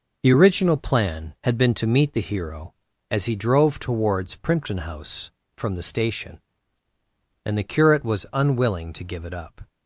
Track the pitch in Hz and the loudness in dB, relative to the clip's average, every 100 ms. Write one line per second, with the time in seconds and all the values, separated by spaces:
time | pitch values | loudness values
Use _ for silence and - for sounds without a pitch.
0 | _ _ 135 131 196 - 180 151 - 127 | _ _ 4 8 6 6 0 0 0 0
1 | 98 80 80 - 120 120 127 110 113 127 | 0 -4 -10 -4 -2 2 2 2 2 2
2 | 147 117 - 101 80 78 82 _ _ _ | 2 -2 -4 -4 -4 -10 -14 _ _ _
3 | _ 107 117 104 110 135 151 143 - 117 | _ -4 -2 -2 2 4 4 0 -4 0
4 | 110 95 92 - - 165 - 95 80 76 | 0 0 -4 -6 -2 -2 -2 -6 -6 -10
5 | 73 - - _ _ - 110 90 - - | -8 -10 -12 _ _ -8 -6 -4 -4 -2
6 | 113 - - 82 _ _ _ _ _ _ | -2 -4 -12 -16 _ _ _ _ _ _
7 | _ _ _ _ - 104 98 - 156 151 | _ _ _ _ -4 -2 -2 4 4 4
8 | 120 104 - 135 143 123 123 90 82 - | 0 -4 -2 0 0 2 0 -2 -8 -10
9 | 90 87 85 87 80 - - _ | -10 -8 -8 -10 -12 -18 -20 _